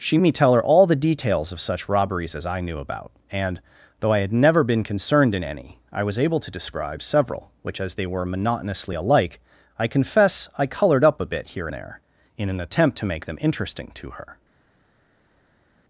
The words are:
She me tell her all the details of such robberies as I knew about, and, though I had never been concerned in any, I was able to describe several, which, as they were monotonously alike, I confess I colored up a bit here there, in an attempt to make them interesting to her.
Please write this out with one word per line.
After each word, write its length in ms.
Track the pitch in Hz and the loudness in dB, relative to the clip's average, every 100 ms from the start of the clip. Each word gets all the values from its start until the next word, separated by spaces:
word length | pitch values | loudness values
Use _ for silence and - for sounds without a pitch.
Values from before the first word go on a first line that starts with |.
She 140 | - 160 | 2 4
me 100 | 180 | 4
tell 220 | - 139 | 4 4
her 100 | 120 | 4
all 240 | - 160 190 | 6 6 6
the 160 | 147 | 4
details 480 | 156 151 120 85 78 | 2 0 0 -2 -2
of 80 | 90 | -6
such 300 | - 90 - | -4 -4 0
robberies 480 | 101 98 92 85 76 | 0 0 -2 -4 -6
as 80 | |
I 160 | 85 92 | -6 -4
knew 180 | 87 78 | -6 -6
about, 320 | 71 58 50 _ _ | -8 -10 -12 _ _
and, 320 | 98 95 92 _ _ _ _ | -4 -4 -4 _ _ _ _
though 140 | 110 | 0
I 60 | 107 | 2
had 120 | 98 | 2
never 320 | 117 143 165 | 4 4 4
been 220 | 123 113 | 2 0
concerned 500 | 101 101 - 147 135 | 0 -4 2 4 4
in 80 | 98 | 2
any, 340 | 76 71 - - _ | -4 -10 -14 -20 _
I 140 | - | -4
was 120 | 104 104 | -2 0
able 220 | 156 160 | 0 0
to 120 | - | -4
describe 520 | 87 - 78 73 78 | -10 -8 -6 -6 -6
several, 480 | - 151 127 - - _ | 0 0 0 -6 -10 _
which, 180 | - - | -10 -6
as 140 | 95 | -6
they 120 | - 92 | -4 -4
were 180 | 92 | -2
monotonously 680 | 90 92 110 117 101 95 - | -2 0 0 -2 -4 -6 -4
alike, 480 | 82 92 139 90 - _ _ _ - | -4 2 2 2 -8 _ _ _ -6
I 80 | 113 | -2
confess 640 | 139 127 214 202 - - | -2 0 4 4 2 -4
I 120 | - 143 | -4 -4
colored 360 | - 196 135 | 0 2 6
up 160 | 151 - | 4 2
a 60 | |
bit 240 | 85 85 - | -6 -6 -6
here 180 | 95 82 | -8 -8
there, 300 | 65 50 - _ _ _ - | -8 -14 -18 _ _ _ -6
in 120 | 101 | -4
an 100 | 92 | -4
attempt 380 | 87 - 156 - | -4 2 2 2
to 80 | |
make 180 | 104 80 - | -4 -4 -6
them 100 | 80 | -2
interesting 520 | 156 - 92 - - | -2 -2 -6 -8 -12
to 160 | - 69 | -14 -14
her. 300 | - - - _ _ _ _ _ _ _ _ _ _ _ _ _ _ | -14 -18 -20 _ _ _ _ _ _ _ _ _ _ _ _ _ _